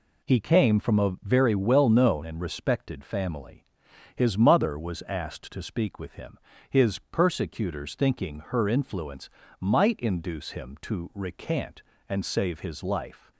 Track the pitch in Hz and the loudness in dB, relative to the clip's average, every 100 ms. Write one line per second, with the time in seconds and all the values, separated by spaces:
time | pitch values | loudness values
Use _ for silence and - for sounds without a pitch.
0 | _ _ - 127 - 175 131 107 - 104 | _ _ 0 0 4 4 6 2 2 2
1 | 101 92 98 127 131 101 98 135 135 113 | 2 -2 0 2 4 2 4 4 6 6
2 | 127 78 80 80 87 - - 123 - 76 | 4 2 -4 -6 -6 -4 -2 -2 -4 -12
3 | - 104 92 76 78 - _ _ _ - | -6 -4 -2 -4 -10 -20 _ _ _ -20
4 | - - 123 95 123 165 87 73 85 87 | -20 0 0 6 6 6 2 -4 -6 -8
5 | - 95 78 - - 95 - - 107 - | -6 -4 -4 -8 -12 -10 -6 -4 -4 -4
6 | 78 - 62 - _ - _ 135 120 98 | -12 -12 -16 -18 _ -20 _ 4 4 0
7 | _ - 175 - 92 - 98 76 73 - | _ 0 0 2 -6 -2 -4 -4 -10 -2
8 | 135 131 87 76 - 123 104 127 135 95 | 0 0 -6 -8 -4 -2 2 0 -2 -6
9 | 76 69 - - - _ 92 127 214 220 | -6 -10 -16 -20 -20 _ 0 2 2 0
10 | 113 90 87 80 - 87 65 71 - 98 | -2 -2 -2 -6 -8 -10 -12 -14 -6 -4
11 | 85 101 92 - - 160 82 - _ _ | -4 -6 -8 -8 -4 -4 -4 -14 _ _
12 | _ 98 - - 95 82 85 78 92 95 | _ -4 -2 -2 -2 -4 -8 -6 -4 -4
13 | 64 - _ | -4 -16 _